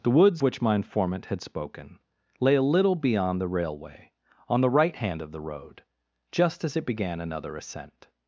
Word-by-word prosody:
The 120 Hz, -, +3 dB
woods 170 Hz, +2 st, +6 dB
which 130 Hz, -2 st, +1 dB
my 110 Hz, -3 st, +3 dB
informant 95 Hz, -2 st, -2 dB
had -, -, -5 dB
spoken -, -, -11 dB, 0.4 s
lay 135 Hz, +2 st, +5 dB
a 135 Hz, -, +3 dB
little 185 Hz, +7 st, +4 dB
beyond 100 Hz, -, 0 dB
the 95 Hz, -, -2 dB
railway, 80 Hz, -5 st, -6 dB, 0.4 s
on 120 Hz, +1 st, +2 dB
the 130 Hz, -, +4 dB
right 155 Hz, +5 st, +4 dB
hand 90 Hz, -7 st, -4 dB
of 75 Hz, -1 st, -11 dB
the 80 Hz, -, -10 dB
road, 75 Hz, -2 st, -12 dB, 0.5 s
just 175 Hz, -1 st, +1 dB
as 155 Hz, -2 st, -3 dB
it 160 Hz, -, -2 dB
began 100 Hz, -8 st, -3 dB
another 80 Hz, -2 st, -7 dB
ascent. -, -, -13 dB
110 Hz, 190 wpm, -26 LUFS, 85-140 Hz, 0.5 s, woods